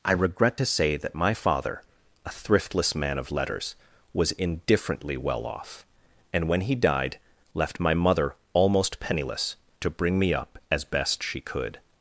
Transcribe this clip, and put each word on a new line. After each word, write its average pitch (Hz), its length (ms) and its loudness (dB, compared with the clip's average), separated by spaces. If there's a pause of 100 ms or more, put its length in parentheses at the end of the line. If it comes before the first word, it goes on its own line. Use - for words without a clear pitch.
I 98 100 2
regret 92 440 2
to 135 80 0
say 78 300 0
that - 200 -8
my 87 180 2
father, 80 520 -2 (400)
a - 80 -10
thriftless - 600 2
man 71 240 -2
of 69 140 -8
letters, 67 440 -4 (380)
was 85 200 2
indifferently 82 840 0
well 64 280 -4
off, - 420 -12 (440)
and 82 160 0
when 87 140 2
he 123 140 -2
died 69 420 0 (380)
left 80 240 -2
my 82 160 2
mother 85 400 2 (180)
almost 98 460 4
penniless, - 560 -4 (260)
to - 80 0
bring 87 300 0
me 90 160 2
up - 240 -8 (120)
as 76 140 0
best - 380 -2
she - 180 -8
could. - 380 -6 (220)